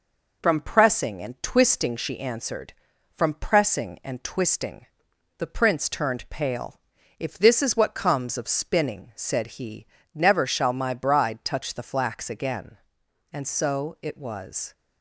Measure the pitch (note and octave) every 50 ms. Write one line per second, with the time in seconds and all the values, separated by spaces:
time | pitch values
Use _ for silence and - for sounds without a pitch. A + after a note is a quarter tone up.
0 | _ _ _ _ _ _ _ _ - F3+ D#3+ D3+ - - - A3 G#3+ A3 - -
1 | - A#2 G2+ F2+ F#2 A2+ B2+ _ - - - B3 C4 - - - F3 B2 A#2 A2+
2 | - - C3 - C3+ C3 A#2 A2+ - - A#2+ D2+ - - - _ _ _ _ _
3 | _ _ _ - F3 D#3 D3+ _ - - - G#3 G#3 - - - A#2 F#2 F2 -
4 | _ C#3 B2+ B2+ _ - - - F#3 E3+ - - - G#2+ C2 G1+ - _ _ _
5 | _ _ _ _ _ _ _ _ - - _ - A#3 A3 F3 C#3+ - - - -
6 | D#3+ C3+ B2+ A#2+ - - - - D#3 C3+ B2 A#2+ - - - _ _ _ _ _
7 | _ _ _ _ D#3+ D#3 - - F#3 A3 A#3+ - D4 B3 - A3+ A3 - _ -
8 | - F#3 D3+ C3 B2 B2 - B2+ A2+ - - - - _ - E3+ D3+ B2+ G#2 F#2+
9 | - - _ - - - C#3+ B2 A2+ A2+ - - C3 A2 G#2+ G#2+ A2 _ _ _
10 | _ _ _ D3+ E3 F#3+ G#3 F3+ C3+ B2 - - C#3+ B2+ B2 C3 C3 B2+ B2+ B2
11 | C3 C3+ C#3+ D3 B2+ A2+ A2+ - _ - - C3 - - - - A#2+ - - C3+
12 | B2+ A#2 G#2+ - - - A#2 - C3+ C3 B2+ G#2 - E2 - _ _ _ _ _
13 | _ _ _ _ _ _ - D3 C3+ - - - D#3+ C#3+ C#3 C#3 C#3+ D#3+ E3 _
14 | - D3+ - - C#3+ A#2+ G#2+ G2 F#2+ - - - - - _ _ _ _ _ _